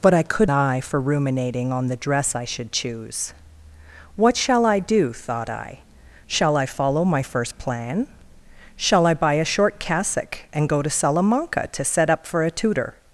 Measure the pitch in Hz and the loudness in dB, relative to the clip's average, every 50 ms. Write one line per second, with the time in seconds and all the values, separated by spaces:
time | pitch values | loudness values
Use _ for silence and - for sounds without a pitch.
0 | - 190 180 165 160 - - - 220 185 143 139 139 135 127 131 - - - 143 | 6 6 6 4 2 0 0 2 2 2 4 2 2 2 0 -2 -4 -2 -2 -2
1 | 127 139 147 143 143 135 131 131 127 127 117 123 123 127 127 127 127 123 127 117 | 0 0 0 0 0 0 0 -2 -2 -4 -4 -4 -4 -2 -2 -2 -2 -2 -4 -4
2 | - 143 143 139 135 - - 120 120 - - - 120 110 - - - 123 117 113 | -2 -2 -2 0 0 -2 -4 -4 -6 -6 -8 -8 -8 -6 -6 -6 -6 -6 -8 -8
3 | 110 110 - - - - - - - - - - - - - - - - - - | -12 -10 -8 -8 -8 -10 -10 -18 -20 -20 -20 -20 -20 -20 -20 -20 -20 -20 -20 -20
4 | - - - - 214 240 247 - - - 247 240 233 226 208 196 175 - 220 214 | -20 -16 -2 2 2 4 4 2 0 2 2 4 4 4 2 2 0 2 2 4
5 | 165 120 117 - - - 117 117 117 110 110 110 110 - - - - - - - | 4 2 -2 -8 -8 -6 -6 -6 -4 -6 -8 -10 -10 -14 -16 -20 -20 -20 -20 -20
6 | - - - - - - - - 185 156 151 147 135 - - - 139 139 139 156 | -20 -20 -20 -20 -12 -8 -2 0 2 2 4 2 0 -2 -2 -2 0 0 2 2
7 | 175 190 160 135 131 - - 127 120 - - - - 127 123 117 117 120 143 202 | 2 2 2 0 -2 -2 -2 -4 -4 -4 -8 -8 -6 -6 -6 -6 -6 -6 -4 -4
8 | 269 - - - - - - - - - - - - - - - - - 202 180 | -4 -6 -10 -20 -20 -20 -20 -20 -20 -20 -20 -20 -20 -20 -12 -6 0 2 4 4
9 | 170 170 165 - 165 151 147 151 160 - - - 202 208 - - - - 175 170 | 6 4 4 4 2 2 2 2 0 0 2 2 2 2 0 -4 -4 -2 -2 -2
10 | 196 - - - 117 - - - - _ - 151 151 143 156 147 143 156 - - | -2 -2 -4 -4 -6 -6 -12 -16 -16 _ -2 -2 0 2 0 0 0 -2 -2 0
11 | - 147 147 170 185 208 233 269 339 339 - - - - - - 139 - - 175 | 0 2 2 2 2 2 2 0 -2 -2 -4 -4 -4 -4 -6 -6 -6 -2 0 0
12 | 160 156 160 - - - - 165 160 165 - - - 220 202 143 113 - - _ | 2 2 0 -2 -2 -4 -2 -2 -2 -2 -2 -2 -2 0 0 0 -4 -6 -10 _
13 | _ - | _ -20